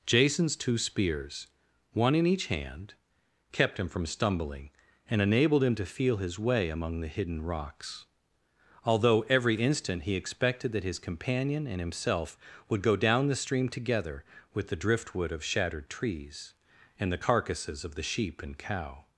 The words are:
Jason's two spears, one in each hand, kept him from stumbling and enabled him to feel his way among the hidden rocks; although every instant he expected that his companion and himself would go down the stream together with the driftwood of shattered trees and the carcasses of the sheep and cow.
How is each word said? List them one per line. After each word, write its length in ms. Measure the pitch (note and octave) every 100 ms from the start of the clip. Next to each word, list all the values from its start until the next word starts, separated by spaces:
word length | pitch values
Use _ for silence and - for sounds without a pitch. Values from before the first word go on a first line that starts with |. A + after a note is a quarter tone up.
Jason's 500 | - A#2 C#3+ - D#3+
two 220 | - - A#2
spears, 680 | - - F2+ D2+ C#2 - - _ _ _ _
one 220 | G#2+ A#2+
in 100 | D#3
each 220 | E3+ F#3 -
hand, 480 | D#2+ C#2 C#2 G2+ - _ _ _ _ _
kept 280 | - C3+ -
him 80 | F2
from 200 | F#2+ E2
stumbling 640 | - G#2+ F2+ D2+ C#2 C#2 _ _ _ -
and 120 | G#2+
enabled 420 | G2+ A2+ D#3 D3
him 120 | C3
to 100 | A2
feel 320 | F#2 - B2+ G#2+
his 220 | F#2 F2+
way 300 | A2 B2 E2+
among 320 | D#2+ D#2+ E2
the 60 | D#2+
hidden 360 | - F2 D#2+
rocks; 640 | D#2+ E2 D2 - - - - _ _ _ _ _ _ -
although 380 | A#2+ A2+ A#2 A2 -
every 260 | C3 A#2+ A2
instant 440 | A#2+ D3 - F2+
he 140 | D2+
expected 560 | F#2+ - - B2+ B2+ B2+
that 120 | G#2+
his 140 | F2+ F2
companion 680 | - E2+ - B2+ C#3 D3 C#3+
and 120 | F#2
himself 560 | E2+ - - F#2 D#2+ - - - _
would 140 | A2
go 140 | A2+
down 320 | G2+ A2 A#2+ C#3+
the 80 |
stream 340 | C3 - C3 B2+
together 560 | - A#2 A2+ E2 C#2+ - - -
with 140 | G#2+ F#2+
the 120 | F2
driftwood 500 | G2+ A2+ - F#2 E2+
of 140 | D#2+
shattered 420 | - G#2+ F2 D#2+ D2
trees 680 | - B2 D#2+ C#2+ - - _ _ - - -
and 140 | F#2+
the 100 | F2+
carcasses 640 | - A#2 - F2 - D2+
of 120 | F2
the 80 | E2
sheep 380 | - - F#2+ -
and 160 | C#2+ C#2
cow. 460 | - G2 D2 C2 -